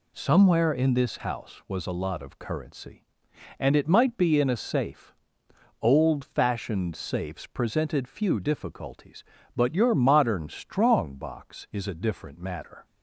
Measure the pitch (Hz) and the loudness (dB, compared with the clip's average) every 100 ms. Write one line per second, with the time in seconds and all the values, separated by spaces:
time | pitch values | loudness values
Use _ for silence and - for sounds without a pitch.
0 | _ - - 160 196 170 165 127 135 127 | _ -8 2 6 6 4 2 2 2 2
1 | 123 - 92 76 - - - 95 92 90 | 0 -2 -6 -6 -10 -20 -6 -4 -4 -4
2 | 95 87 69 - - 80 62 - - - | -4 -4 -8 -14 -8 -8 -8 -16 -18 -18
3 | _ _ _ - - - 135 147 139 190 | _ _ _ -20 -20 -4 0 0 4 4
4 | 254 - 175 151 135 123 - 139 95 - | 2 0 2 2 2 -2 -4 -4 -4 -10
5 | - _ _ _ _ _ _ _ 117 147 | -20 _ _ _ _ _ _ _ 2 4
6 | 160 147 - - 123 120 - 104 87 82 | 4 0 -2 0 0 0 -4 -2 -2 -6
7 | - 120 78 82 - - 117 156 156 147 | -6 -4 -4 -10 -12 -4 -2 0 0 -2
8 | 127 - 208 117 101 151 90 - 69 - | -4 -4 0 0 -2 -4 -6 -10 -12 -12
9 | - - _ _ _ - 123 156 240 185 | -20 -20 _ _ _ 0 0 2 2 4
10 | 127 151 123 95 78 - - - 233 220 | 6 6 4 0 -4 -12 -8 0 4 2
11 | 78 67 73 62 - - - 104 98 82 | 0 -8 -10 -12 -16 -20 -8 -6 -6 -4
12 | 110 98 76 73 92 87 - - _ _ | -4 -4 -12 -8 -6 -6 -10 -18 _ _